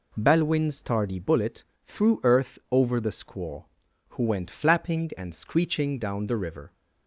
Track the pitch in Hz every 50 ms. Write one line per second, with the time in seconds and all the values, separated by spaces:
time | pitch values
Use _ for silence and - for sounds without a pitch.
0 | _ _ _ 110 107 139 156 165 156 151 160 156 156 151 147 - - - 123 110
1 | 104 95 92 92 95 - 160 123 104 120 - - _ _ _ _ _ - - -
2 | 208 226 226 - - 123 123 131 131 - - - _ _ 127 131 131 120 123 120
3 | 110 107 - - - - - 98 87 80 73 71 - _ _ _ _ _ _ _
4 | _ _ - - 120 113 107 95 90 - - - - 151 170 170 - - 165 160
5 | 165 156 - - 92 87 - - - - - 170 175 170 - - 147 143 143 123
6 | 113 101 101 101 104 104 123 110 92 82 80 78 73 - _ _ _ _ _ _
7 | _